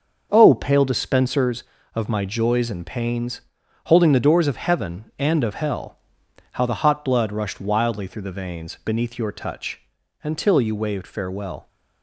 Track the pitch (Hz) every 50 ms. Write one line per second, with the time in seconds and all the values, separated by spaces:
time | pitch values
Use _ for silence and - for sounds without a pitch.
0 | _ _ _ _ _ _ 202 220 226 180 127 - - - 143 143 139 131 127 -
1 | - - 139 131 131 127 - 143 131 123 120 117 - _ _ _ _ _ _ 120
2 | 110 110 110 104 98 98 104 113 113 117 120 123 120 117 104 87 85 - - 127
3 | 117 120 120 120 120 120 - - _ _ _ _ _ _ _ _ _ - 165 180
4 | 175 160 139 127 117 147 160 175 160 147 123 - - - 175 147 110 85 85 90
5 | 107 - _ - 139 151 165 160 123 107 - - 156 147 123 76 - - _ _
6 | _ _ _ _ _ _ _ - _ _ - - 123 117 110 - - 151 147 147
7 | - 135 127 120 113 104 107 107 107 98 - - 98 101 104 110 120 120 107 107
8 | 98 92 - 113 95 98 87 98 95 90 87 82 82 82 - - _ 113 110 113
9 | 120 117 - - 110 104 - - - 90 60 - - - - _ _ _ _ _
10 | _ _ _ _ - 151 156 - - 208 185 143 117 107 110 104 110 107 104 95
11 | 90 - - 110 95 92 92 98 101 92 76 - - _ _ _ _ _ _ _